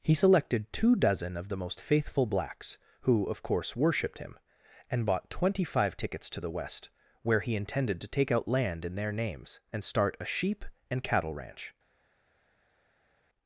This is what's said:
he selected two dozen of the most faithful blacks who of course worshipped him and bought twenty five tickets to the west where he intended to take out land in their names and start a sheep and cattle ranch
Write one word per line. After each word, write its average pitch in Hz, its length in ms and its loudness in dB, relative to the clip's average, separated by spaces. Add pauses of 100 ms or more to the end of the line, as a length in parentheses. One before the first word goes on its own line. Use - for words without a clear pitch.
he 156 120 4
selected 151 580 4
two 233 240 4
dozen 95 400 2
of 90 140 -6
the 98 80 -2
most 90 240 -6
faithful 147 440 2
blacks - 520 -4 (240)
who 110 240 4
of 101 160 -4
course - 340 -2
worshipped - 440 0
him - 180 -12 (540)
and 120 140 0
bought 95 240 0
twenty 190 340 0
five 104 340 0
tickets - 320 -6
to - 100 -8
the 85 120 -4
west - 380 -8 (340)
where 113 160 4
he 110 160 -2
intended 104 460 -2
to 104 60 -10
take 139 220 0
out 117 180 2
land 98 380 -2
in 87 80 -6
their 104 180 -4
names 104 480 -6 (120)
and 107 120 -6
start - 360 2
a - 60 -8
sheep - 380 -2 (240)
and 127 140 -2
cattle 80 320 0
ranch 62 400 -12 (1700)